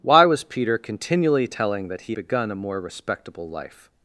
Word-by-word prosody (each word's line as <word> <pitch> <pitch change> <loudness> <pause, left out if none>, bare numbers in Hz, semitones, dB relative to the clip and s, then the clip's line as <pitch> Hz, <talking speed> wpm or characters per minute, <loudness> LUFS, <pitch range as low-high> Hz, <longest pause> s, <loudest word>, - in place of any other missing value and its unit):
Why 160 +4 +10
was 150 -4 +2
Peter 120 -6 -1
continually 145 - +1
telling 100 -5 -3
that 95 - -9
he 115 - -7
begun 110 +1 -2
a 100 - -6
more 95 0 -6
respectable 85 -1 -8
life? 80 0 -13
115 Hz, 180 wpm, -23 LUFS, 100-140 Hz, -, Why